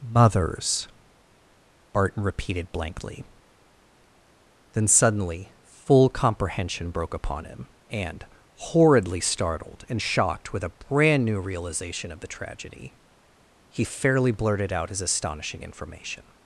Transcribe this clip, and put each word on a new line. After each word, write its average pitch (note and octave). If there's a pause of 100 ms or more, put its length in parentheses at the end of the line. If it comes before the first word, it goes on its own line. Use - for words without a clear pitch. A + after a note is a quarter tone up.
"'Mother's?'" A2+ (1040)
Barton G2+
repeated F2+
blankly. - (1500)
Then G#2+
suddenly G2 (120)
full C3
comprehension F#2
broke E2
upon D2+
him, - (200)
and, F2 (280)
horridly B2
startled -
and A#2
shocked -
with F#2+
a F2+
brand D3
new A2
realization F2
of D#2
the F#2
tragedy, - (760)
he -
fairly C3
blurted G#2
out E2
his F#2
astonishing D#2
information. - (220)